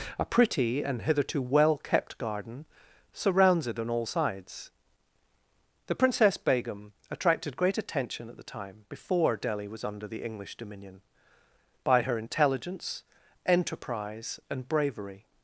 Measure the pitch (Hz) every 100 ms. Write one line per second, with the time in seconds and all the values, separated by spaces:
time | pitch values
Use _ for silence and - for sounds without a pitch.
0 | - - - - 240 - 117 131 - 120
1 | 113 143 - 147 123 143 156 156 - 180
2 | - - 113 104 101 123 156 _ - _
3 | _ - 202 180 190 175 123 110 113 117
4 | 117 170 139 98 92 - - _ _ _
5 | _ _ _ _ _ _ _ _ - 170
6 | 254 - 214 - - 127 120 101 104 _
7 | _ 151 180 160 - - 180 196 - 147
8 | 120 - 117 123 - 120 98 107 104 -
9 | - 180 156 110 123 104 104 110 107 104
10 | 101 107 113 107 101 - 107 101 98 92
11 | _ _ _ _ _ _ _ _ - 127
12 | 123 117 110 - 147 131 175 185 - -
13 | _ _ _ _ - 180 165 - - 113
14 | 104 110 113 - _ 135 127 156 147 113
15 | 101 98 _ _